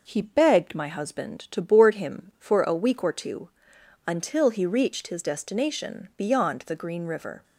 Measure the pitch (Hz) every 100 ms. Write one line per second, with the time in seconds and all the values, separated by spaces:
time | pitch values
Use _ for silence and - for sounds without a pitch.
0 | - 214 202 - 320 196 - 160 147 160
1 | 147 - 139 - - - 175 214 220 208
2 | 147 - 180 _ - 202 - 170 233 254
3 | 175 - - 101 175 _ _ _ _ _
4 | - 170 - 311 277 220 180 226 262 -
5 | - 170 - 147 - 196 302 - - -
6 | 190 _ 202 262 175 131 - 160 170 170
7 | 170 160 - - _